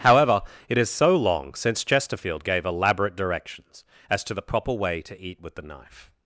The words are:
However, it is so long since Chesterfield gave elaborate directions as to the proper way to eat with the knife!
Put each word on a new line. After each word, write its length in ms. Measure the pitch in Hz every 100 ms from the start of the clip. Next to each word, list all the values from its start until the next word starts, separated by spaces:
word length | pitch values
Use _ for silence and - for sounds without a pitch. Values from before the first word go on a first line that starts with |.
However, 400 | 131 127 139 104 - - _
it 100 | 123
is 120 | 113
so 260 | - 156
long 380 | 185 104 82 67
since 300 | - 117 110
Chesterfield 600 | - 139 - 113 92 80
gave 220 | 95 92
elaborate 500 | 87 87 98 101 101
directions 680 | 90 95 82 - - _ - _ _ _
as 140 | 101
to 80 | -
the 80 | 98
proper 320 | - 113 -
way 280 | 117 95 85
to 160 | - 92
eat 200 | 92 87
with 160 | 85
the 60 | -
knife! 500 | 76 71 - - - _